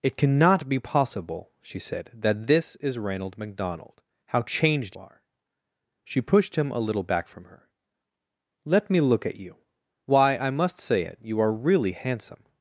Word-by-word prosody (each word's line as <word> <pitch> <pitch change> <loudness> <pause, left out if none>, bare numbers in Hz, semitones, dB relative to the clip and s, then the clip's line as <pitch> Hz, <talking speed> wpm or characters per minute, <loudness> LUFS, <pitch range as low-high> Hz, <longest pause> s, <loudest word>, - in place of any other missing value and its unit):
"It 135 - -1
cannot 155 +4 +5
be 135 -1 0
possible," 120 - -3
she - - -12
said, - - -7
"that 110 -1 -1
this 160 +2 +3
is 140 -3 -4
Ranald 95 -3 -6
Macdonald! 95 -6 -8 0.3
How - - +1
changed 145 - 0
are!" - - -20 0.8
She 130 - -2
pushed 195 - +3
him 145 -3 0
a 120 - -5
little 110 -3 -2
back 85 -1 -2
from - - -20
her. - - -27 1.0
"Let 200 +6 +2
me 180 -3 +5
look 125 -6 +3
at - - -5
you; 95 -3 -16 0.5
why, 135 0 +5
I 135 0 -2
must 175 +6 -1
say - - 0
it, - - -11
you 110 -1 -6
are 110 0 +3
really 140 - +2
handsome!" 115 +1 -7
130 Hz, 170 wpm, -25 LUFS, 105-150 Hz, 1.0 s, cannot